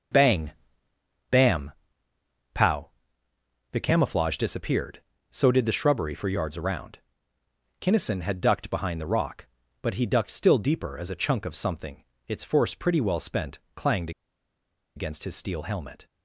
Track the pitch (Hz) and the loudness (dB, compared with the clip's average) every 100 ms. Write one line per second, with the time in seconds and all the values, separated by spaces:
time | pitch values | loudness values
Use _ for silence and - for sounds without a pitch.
0 | _ 143 139 90 78 - _ _ _ _ | _ 4 4 4 -2 -12 _ _ _ _
1 | _ _ _ - 131 80 69 - _ _ | _ _ _ 4 6 2 -4 -14 _ _
2 | _ _ _ _ _ - 98 73 - _ | _ _ _ _ _ 2 2 2 -8 _
3 | _ _ _ _ _ _ _ 120 - 165 | _ _ _ _ _ _ _ -4 0 2
4 | 139 92 80 - 110 - - 120 - - | 2 0 0 -2 -4 -4 -2 -4 -4 -14
5 | _ _ _ - 131 127 113 - 147 131 | _ _ _ 2 4 4 2 0 0 0
6 | 78 76 98 95 80 82 85 87 50 - | -2 -4 -2 -2 -2 -4 -4 -4 -8 -20
7 | _ _ _ _ _ _ _ _ - 208 | _ _ _ _ _ _ _ _ 2 2
8 | - 95 82 92 117 104 - 85 95 82 | 2 0 -2 0 2 0 -2 -4 -2 -4
9 | 80 110 73 - - _ _ _ 117 98 | -2 -2 -2 -8 -20 _ _ _ -4 -2
10 | 113 117 104 - 190 131 107 160 71 69 | 2 2 0 2 4 4 2 -2 -4 -8
11 | 87 90 - 123 90 82 95 85 76 71 | -8 -4 -2 -2 -2 -2 -2 -4 -8 -12
12 | _ _ - 104 - 151 120 - 180 170 | _ _ -8 -6 0 2 2 0 0 0
13 | 104 85 - 110 73 - _ - 147 104 | 0 0 -2 -4 -6 -10 _ -4 -2 0
14 | 82 - _ _ _ _ _ _ _ - | -4 -10 _ _ _ _ _ _ _ -8
15 | 80 76 95 - - 82 78 98 71 - | -6 -6 -4 -4 -4 -6 -4 -6 -8 -16
16 | - _ | -20 _